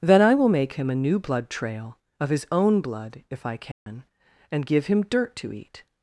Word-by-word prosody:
"Then 190 Hz, +3 st, +8 dB
I 215 Hz, +4 st, +8 dB
will 265 Hz, -2 st, +4 dB
make 135 Hz, -9 st, +1 dB
him 135 Hz, -2 st, -4 dB
a 130 Hz, -, -2 dB
new 145 Hz, +10 st, +1 dB
blood 130 Hz, -, -4 dB
trail, 115 Hz, 0 st, -8 dB, 0.2 s
of 145 Hz, -, -2 dB
his 150 Hz, -2 st, -2 dB
own 200 Hz, +3 st, +4 dB
blood, 110 Hz, -6 st, -11 dB
if 135 Hz, -2 st, -12 dB
I 115 Hz, -1 st, -6 dB
can, 115 Hz, +3 st, -16 dB, 0.4 s
and 145 Hz, -2 st, -3 dB
give 150 Hz, +1 st, +1 dB
him 205 Hz, +1 st, +2 dB
dirt 245 Hz, +3 st, -2 dB
to -, -, -9 dB
eat. -, -, -16 dB
145 Hz, 220 wpm, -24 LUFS, 120-200 Hz, 0.4 s, Then